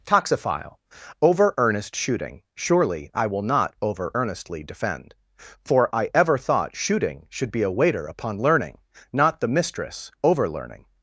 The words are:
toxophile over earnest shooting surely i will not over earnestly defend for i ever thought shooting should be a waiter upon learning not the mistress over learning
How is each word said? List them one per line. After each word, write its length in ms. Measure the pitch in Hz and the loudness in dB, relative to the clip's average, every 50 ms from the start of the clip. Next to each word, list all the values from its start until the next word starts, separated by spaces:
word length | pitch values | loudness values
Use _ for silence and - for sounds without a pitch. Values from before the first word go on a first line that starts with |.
| _ | _
toxophile 720 | - 208 196 - - - - - 110 78 73 - - - _ _ _ - - - - - _ | 4 2 2 4 2 -2 -2 -2 -4 -6 -6 -8 -14 -18 _ _ _ -20 -20 -20 -20 -2 _
over 320 | 151 165 180 170 208 202 - | 4 4 6 6 4 4 4
earnest 380 | - 123 113 104 104 101 - - | 2 2 2 2 0 -4 -6 -8
shooting 480 | - - - 123 - 78 62 65 - _ _ _ | -6 -2 -2 -2 -2 -4 -8 -12 -16 _ _ _
surely 540 | - - - 170 180 165 101 87 78 71 - _ | -12 -2 2 2 2 2 0 -2 -6 -8 -6 _
i 140 | 110 113 | -2 -2
will 140 | 107 98 101 101 | 0 -2 -2 -2
not 320 | 110 139 135 98 - _ _ | 0 2 0 0 0 _ _
over 300 | 104 107 101 - 90 80 - | -4 -4 -2 -4 -6 -4 -2
earnestly 500 | 120 127 107 87 - - - 87 78 76 | -2 -2 -2 -4 -8 -10 -10 -10 -10 -10
defend 520 | - 90 - - 104 82 65 65 - - _ _ _ _ _ - - - _ _ | -12 -8 -4 -4 -4 -4 -6 -10 -20 -20 _ _ _ _ _ -20 -20 -20 _ _
for 240 | - 143 127 120 - - | 2 4 4 4 4 2
i 160 | 117 107 - - | -2 -2 2 4
ever 220 | 151 175 165 147 | 4 4 4 2
thought 380 | 127 - - 143 107 80 - - | 0 2 0 0 0 0 -4 -6
shooting 520 | - - - 202 208 120 80 69 71 - _ | -8 -4 -2 0 0 -2 -4 -4 -8 -18 _
should 220 | - - 135 113 | -6 -6 -6 -4
be 120 | - 117 104 | -2 -2 -2
a 80 | 95 | 0
waiter 340 | 92 107 151 175 131 90 76 | 2 2 2 2 2 -2 -6
upon 320 | 78 82 - - 113 104 98 | -8 -10 -8 -8 -6 -6 0
learning 400 | 117 147 165 147 95 71 - _ _ _ _ - - _ - | 2 2 2 2 0 -4 -10 _ _ _ _ -20 -18 _ 0
not 280 | 135 147 160 160 _ | 2 2 2 2 _
the 60 | 123 | -2
mistress 640 | 113 127 165 170 - - - 82 73 - - - - _ _ - | 0 0 0 0 -2 -6 -8 -10 -8 -10 -16 -18 -20 _ _ 2
over 260 | 156 180 147 110 82 | 2 2 2 0 -2
learning 360 | 76 76 62 60 55 - - _ _ _ | -4 -8 -10 -10 -14 -20 -20 _ _ _